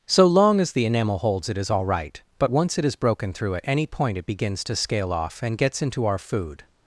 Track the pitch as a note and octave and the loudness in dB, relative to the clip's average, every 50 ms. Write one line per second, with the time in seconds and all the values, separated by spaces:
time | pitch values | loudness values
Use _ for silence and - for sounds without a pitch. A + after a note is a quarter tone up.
0 | _ - - - F#3 F3+ F3 F#3 G3+ G#3+ G#3 G3 F3+ - - C3+ A#2 A2 A#2 A#2 | _ 2 4 6 6 8 8 6 6 6 4 2 0 0 0 0 0 2 2 2
1 | A2+ G#2+ G2+ F#2 - A2 G2 F#2 E2+ - G#2 G2 G2 - A2+ F#2+ F#2+ F#2+ F#2+ E2+ | 2 0 -2 0 0 0 0 0 -4 -4 -4 -4 -2 0 0 0 2 0 0 -2
2 | D#2 D2 - - _ _ _ _ - A#2+ B2 D3 F3 F3+ - - D3 C#3+ - _ | -2 -8 -14 -20 _ _ _ _ 0 2 2 2 0 0 -2 0 -2 -2 -2 _
3 | - A#2+ G#2+ - - G2 F2+ - A2 G2+ F#2 F2 - - C3+ D3 D#3 - - - | 0 0 0 0 -4 -8 -6 -4 -4 -4 -4 -4 -2 -2 -2 -2 -2 -4 -2 -2
4 | D3 B2 G2 F#2 E2+ - G#2 F#2 A#2+ G#2 G2 - - - A2+ - - - A#2 G#2+ | -2 -2 -2 -4 -4 -6 -4 -4 -2 -4 -4 -4 -4 -6 -4 -4 -2 -2 -2 -2
5 | F#2+ F2+ F2 E2 D#2+ E2 - - B2+ A#2 A2+ - C#3 C3 - - D3+ C3+ - C3+ | -2 -2 -2 -2 -2 -4 -6 -6 -4 -4 -2 0 -2 -2 0 -2 -4 -4 -2 -2
6 | A#2 G#2 G2 F#2+ - - - G#2+ F2 D#2 C#2+ - - _ _ _ _ | 0 0 -2 -2 -4 -4 -4 -4 -4 -6 -10 -16 -20 _ _ _ _